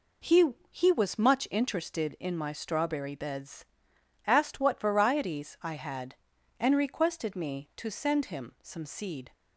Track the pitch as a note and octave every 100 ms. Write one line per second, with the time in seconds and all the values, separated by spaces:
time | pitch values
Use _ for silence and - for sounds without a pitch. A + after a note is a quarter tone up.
0 | _ _ - E4+ E4 - _ - F#4 D4+
1 | G3 - A3+ C4 - G#3 B3 F#3 - -
2 | D3+ - F#3 F3 D3+ D3+ - D#3 E3 D3+
3 | C#3 C#3+ D3 C#3 C#3 - - _ _ _
4 | _ _ - C4 D4+ - C4+ - G#3+ G#3
5 | G#3+ D4 G#3 D3+ C#3+ - E3 D3+ D3+ C3+
6 | B2+ - _ _ _ _ A#3+ C#4+ C#4 -
7 | E4 - A3 F3+ D3+ C#3 D3 - A3+ -
8 | C#4+ D4 C4 D3+ A#2+ _ - E3+ D3+ -
9 | G3+ C#3+ B2+ _ _